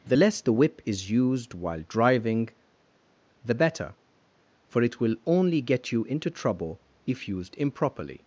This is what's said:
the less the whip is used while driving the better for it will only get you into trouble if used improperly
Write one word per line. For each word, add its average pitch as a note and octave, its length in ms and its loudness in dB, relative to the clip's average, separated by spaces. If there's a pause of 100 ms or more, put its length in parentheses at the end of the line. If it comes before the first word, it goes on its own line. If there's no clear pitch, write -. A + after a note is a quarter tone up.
the B2+ 120 2
less G3+ 260 4
the A#2+ 140 0
whip B2 340 2
is G2 260 -6
used B2+ 440 0
while E2+ 340 -6
driving A#2 600 2 (920)
the A#2 100 -2
better A#2 400 -2 (720)
for A#2+ 160 0
it A#2+ 180 0
will A2+ 160 2 (100)
only E3+ 360 2
get B2 300 -2
you A#2 120 0
into D#3 260 -4
trouble F2 500 -4 (260)
if B2+ 220 -6
used F#2 300 -6
improperly C3 580 -4 (100)